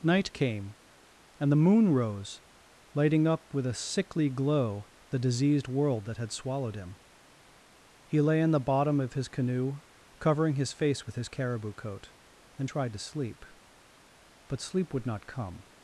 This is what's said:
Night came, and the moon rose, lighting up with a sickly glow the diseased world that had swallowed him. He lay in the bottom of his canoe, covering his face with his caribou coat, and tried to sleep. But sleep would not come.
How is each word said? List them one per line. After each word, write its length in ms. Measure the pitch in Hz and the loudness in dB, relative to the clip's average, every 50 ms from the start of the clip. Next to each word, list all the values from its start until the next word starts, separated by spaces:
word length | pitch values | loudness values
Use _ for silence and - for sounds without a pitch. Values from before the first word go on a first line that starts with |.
| - | 4
Night 300 | 160 175 196 190 - - | 4 4 4 2 -2 -2
came, 420 | - 143 123 110 104 98 101 104 - - - - - - - - - - - - - | -2 -2 -2 -2 -6 -8 -12 -14 -18 -20 -20 -20 -20 -20 -20 -20 -20 -20 -20 -6 0
and 120 | 147 143 | 2 4
the 40 | 147 | 6
moon 380 | 151 156 180 202 226 220 190 147 | 6 8 8 8 8 6 6 4
rose, 480 | 127 120 110 104 98 98 - - - - - - - - - - - - - - | 4 2 0 -4 -6 -10 -12 -14 -16 -20 -20 -20 -20 -20 -20 -20 -20 -20 -6 0
lighting 340 | 147 147 156 156 156 156 | 2 2 4 4 4 4
up 260 | 160 160 156 - - - | 4 2 0 -4 -6 -4
with 120 | 139 127 | -2 -2
a 80 | 127 117 | -2 -4
sickly 560 | - - - - - 143 - - 165 151 139 | -6 -8 -4 -4 -4 -4 -2 -2 -2 0 0
glow 580 | 127 127 135 143 151 147 127 110 101 104 104 - - - - - | 0 0 0 2 2 2 2 0 -2 -6 -10 -14 -20 -20 -10 -6
the 80 | - 131 | -4 0
diseased 480 | 120 127 120 120 139 143 147 143 135 | 0 0 0 2 2 2 2 2 0
world 380 | 127 127 135 147 147 127 110 101 | -2 0 0 2 2 0 -2 -4
that 120 | 117 110 | -6 -6
had 140 | 110 120 110 | -6 -6 -8
swallowed 440 | - - - 131 131 139 131 113 101 | -8 -8 -6 -6 -6 -4 -6 -6 -6
him. 220 | 107 92 87 101 - - - - - - - - - - - - - - - - - - - - - - | -8 -12 -12 -16 -18 -20 -20 -20 -20 -20 -20 -20 -20 -20 -20 -20 -20 -20 -20 -20 -20 -20 -20 -20 -20 -8
He 160 | - 156 151 | 0 2 4
lay 200 | 147 151 156 160 | 4 4 4 4
in 100 | 160 160 | 4 4
the 80 | 160 143 | 4 2
bottom 400 | 123 143 135 135 143 151 147 143 | 2 2 2 2 2 2 2 2
of 140 | 131 123 - | 0 -2 -4
his 140 | 143 127 | -6 -6
canoe, 540 | - - - 127 123 123 127 127 135 139 143 - - - - - - - - | -4 -4 -2 -2 0 0 0 -2 -2 -4 -8 -14 -20 -20 -20 -20 -20 -20 -2
covering 360 | - 160 151 147 160 160 139 | 0 0 2 4 2 2 2
his 180 | 139 135 - - | 0 -2 -4 -2
face 320 | - 160 147 135 - - | -2 0 0 0 -2 -6
with 100 | - - | -10 -8
his 140 | 123 120 - | -8 -8 -8
caribou 440 | - - 135 123 123 113 107 107 98 | -6 -6 -4 -4 -4 -6 -6 -8 -10
coat, 380 | - - 107 98 98 - - - - - - - - - - - | -10 -10 -10 -10 -12 -16 -20 -20 -20 -20 -20 -20 -20 -20 -20 -8
and 100 | - 135 | -8 -8
tried 280 | 131 - 151 135 120 104 | -4 -2 -4 -4 -4 -6
to 60 | 98 | -10
sleep. 460 | - - - 156 135 110 - - - - - - - - - - - - - - - - - - - - - - - | -12 -10 -6 -6 -6 -6 -8 -12 -20 -20 -20 -20 -20 -20 -20 -20 -20 -20 -20 -20 -20 -20 -20 -20 -20 -20 -20 -20 -10
But 120 | - 139 - | -10 -8 -8
sleep 340 | - - - 185 185 - - | -8 -4 -2 -2 -2 -2 -4
would 120 | 131 - | -4 -4
not 200 | 123 110 101 - | -4 -6 -6 -10
come. 380 | - - 131 113 92 85 - - - - - | -10 -8 -8 -8 -8 -10 -14 -16 -20 -20 -20